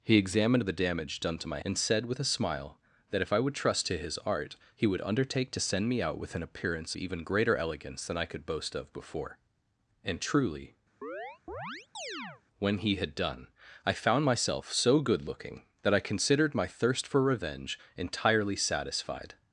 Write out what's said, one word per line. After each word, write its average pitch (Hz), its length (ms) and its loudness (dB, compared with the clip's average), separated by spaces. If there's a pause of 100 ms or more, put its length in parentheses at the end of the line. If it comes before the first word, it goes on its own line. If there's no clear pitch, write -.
He 110 140 8
examined 107 480 4
the 95 80 0
damage 85 460 -2
done 85 200 -2
to - 80 -8
my 76 180 -4
and 98 120 -2
said, 113 280 0
with 120 140 -4
a 143 60 -2
smile, 73 540 -2 (320)
that 98 100 2
if 92 120 2
I 107 60 6
would 139 160 0
trust - 320 0
to 90 120 -2
his 80 200 -6
art, 78 380 -4 (180)
he 117 120 2
would 92 140 2
undertake 127 500 0
to - 100 -4
send 104 280 0
me 123 120 0
out 76 180 -2
with - 160 -10
an 85 80 -2
appearance 80 540 -4
even 85 280 -6
greater 107 320 2
elegance 76 500 -6
than 87 100 -4
I 82 100 0
could 80 180 -8
boast - 300 -6
of 67 180 -6
before; - 460 -8 (680)
and 82 160 -4
truly, 82 560 0 (1800)
when 101 180 0
he 101 160 0
had 87 220 -4
done, 69 320 -4 (360)
I 98 80 2
found 120 320 2
myself 98 480 0
so 139 280 6
good 101 260 0
looking - 380 -10 (180)
that 101 120 4
I 98 40 6
considered 143 560 2
my 95 140 2
thirst - 400 0
for 139 140 4
revenge 82 540 -2 (200)
entirely 101 580 4
satisfied. - 800 -4 (180)